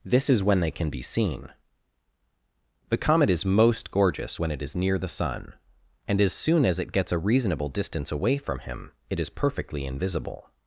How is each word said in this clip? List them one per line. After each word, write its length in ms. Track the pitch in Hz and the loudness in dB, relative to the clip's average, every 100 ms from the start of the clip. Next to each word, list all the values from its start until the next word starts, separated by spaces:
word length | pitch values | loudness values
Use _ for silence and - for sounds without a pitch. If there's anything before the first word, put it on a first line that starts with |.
This 260 | 95 123 139 | 2 2 4
is 140 | 117 | 4
when 160 | 98 98 | 4 2
they 120 | 82 | 0
can 180 | - 78 | -2 -4
be 120 | 65 | -2
seen. 480 | - - 101 64 - - _ _ _ _ _ _ _ _ _ _ _ _ _ | 0 2 0 -4 -10 -20 _ _ _ _ _ _ _ _ _ _ _ _ _
The 80 | 117 | -2
comet 320 | - 165 131 | 2 2 4
is 160 | 90 | 2
most 460 | 95 101 117 117 - | 2 4 4 2 -2
gorgeous 500 | 98 95 78 - - | 2 2 0 -6 -4
when 120 | 82 | -4
it 100 | 71 | -2
is 140 | 76 87 | -4 -2
near 220 | 92 95 | 0 0
the 100 | 90 | -2
sun, 460 | - 78 53 - - _ _ _ _ - | -2 -2 -4 -12 -18 _ _ _ _ -4
and 120 | 101 | 2
as 140 | 98 | 2
soon 320 | - - 170 107 | 2 2 4 4
as 140 | 85 | 2
it 120 | 87 | 0
gets 200 | - - | -2 0
a 60 | 85 | 0
reasonable 520 | 92 127 120 73 71 | 2 2 2 0 -2
distance 400 | 82 - 78 71 | -2 -2 -2 -2
away 280 | 73 98 139 | -2 0 0
from 220 | - 64 | -2 -6
him 320 | - 58 - _ _ | -6 -10 -12 _ _
it 100 | 85 | -4
is 100 | 80 | -4
perfectly 560 | - 143 - 76 73 67 | -2 -2 -2 -6 -6 -4
invisible. 640 | 69 92 85 60 - _ _ | -4 -2 -2 -4 -12 _ _